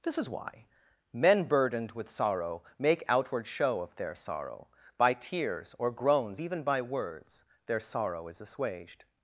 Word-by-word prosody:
This 330 -2 -2
is 320 - -1
why - - -9 0.5
men, 200 -1 +7
burdened 130 -7 +2
with 110 -1 -9
sorrow, 85 0 -1 0.2
make 155 +5 +4
outward 125 -2 +2
show - - 0
of - - -10
their - - -5
sorrow, - - -8 0.3
by 125 +1 +7
tears 125 +8 -4
or 120 0 0
groans 125 -3 +2
even 170 0 -4
by 140 -3 +2
words, 130 +3 -7 0.2
their - - 0
sorrow 85 -1 -4
is 85 - -14
assuaged. 85 -1 -7
125 Hz, 155 wpm, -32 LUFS, 110-145 Hz, 0.5 s, men